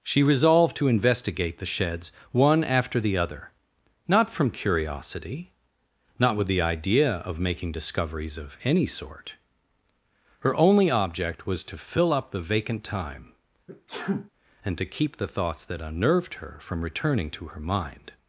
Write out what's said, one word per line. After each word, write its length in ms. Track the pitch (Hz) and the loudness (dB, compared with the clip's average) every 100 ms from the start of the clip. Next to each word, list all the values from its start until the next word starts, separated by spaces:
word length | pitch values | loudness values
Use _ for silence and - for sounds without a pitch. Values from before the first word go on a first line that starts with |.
She 200 | - 143 | 2 4
resolved 520 | 143 139 160 165 165 - | 4 6 8 8 6 4
to 100 | 139 | 2
investigate 720 | 113 120 117 - 85 85 - | 4 4 2 -2 -2 -4 -4
the 60 | |
sheds 460 | 90 - 90 85 - - - | -6 -2 -2 -4 -10 -18 -4
one 320 | 123 143 156 | 4 6 4
after 360 | - 131 - 123 | 2 0 0 -2
the 180 | 107 92 | 0 0
other, 340 | 85 71 - _ _ _ _ _ - | -2 -4 -16 _ _ _ _ _ 0
not 220 | 196 220 | 2 2
from 200 | - 139 | 0 -2
curiosity, 1040 | - 104 82 76 73 - - 82 147 180 _ _ _ _ _ _ - | 0 0 0 -2 -6 -8 -10 -8 -10 -12 _ _ _ _ _ _ 0
not 180 | 123 | 2
with 120 | 104 95 | 2 0
the 140 | 92 | 2
idea 560 | 82 82 85 117 147 90 | 2 -2 0 2 2 -2
of 220 | - 80 | -6 -4
making 320 | 90 85 87 | -2 -2 -6
discoveries 640 | 80 - - 82 80 78 76 | -6 -4 -4 -4 -6 -8 -10
of 200 | 71 - | -14 -6
any 240 | 123 175 139 | 0 0 0
sort. 480 | - 71 71 - - _ _ _ _ _ _ _ _ _ _ | -4 -12 -14 -18 -20 _ _ _ _ _ _ _ _ _ _
Her 140 | 135 | -2
only 340 | 127 170 202 185 | 4 6 6 4
object 560 | 120 95 85 85 80 | 2 0 -2 -4 -4
was 180 | - 90 | -4 -4
to 120 | - 87 | -4 -12
fill 360 | - 156 175 | -4 2 2
up 180 | 143 - | 2 -2
the 100 | 98 | -8
vacant 420 | 82 110 107 110 | 0 0 0 -6
time, 500 | - 101 76 69 62 _ _ _ - - _ - - 180 - _ _ _ | -4 -6 -6 -10 -18 _ _ _ -20 -20 _ -8 -4 -4 -6 _ _ _
and 140 | 101 85 | -6 -4
to 80 | 92 | -6
keep 300 | - 151 - | -2 -4 -2
the 120 | 98 | -6
thoughts 360 | - 87 78 | -2 -4 -4
that 160 | - 85 | -10 -8
unnerved 540 | 78 80 113 180 - | -6 0 4 2 0
her 240 | - 76 76 | -12 -14 -16
from 220 | - 85 | -8 -4
returning 480 | 82 - 156 123 78 | -4 -4 -2 0 -2
to 180 | - 78 | -8 -12
her 120 | 80 | -8
mind. 520 | 80 98 76 - - _ | -2 -2 -2 -12 -20 _